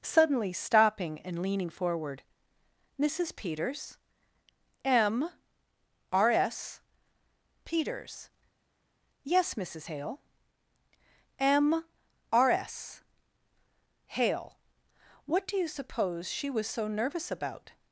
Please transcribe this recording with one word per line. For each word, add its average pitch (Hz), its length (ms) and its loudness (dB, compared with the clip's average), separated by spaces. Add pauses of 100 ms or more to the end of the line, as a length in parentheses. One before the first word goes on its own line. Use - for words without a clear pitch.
(suddenly 277 500 4
stopping 196 680 2
and 175 240 -4
leaning 196 260 -2
forward) 160 540 -4 (760)
Missus 302 340 0
Peters? 180 680 -6 (840)
M 247 460 2 (840)
R 208 200 4
S 196 500 -2 (840)
PETERS: 208 680 -4 (920)
Yes, 359 360 0
Missus 170 300 -8
Hale? 160 360 -8 (1160)
M 294 460 4 (460)
R 247 200 6
S - 500 -4 (1040)
HALE: 185 540 -2 (680)
What 370 220 0
do 403 100 -2
you 359 100 0
suppose 180 600 -4
she - 220 -6
was 220 160 -2
so 214 200 -4
nervous 226 440 -4
about? - 400 -8 (200)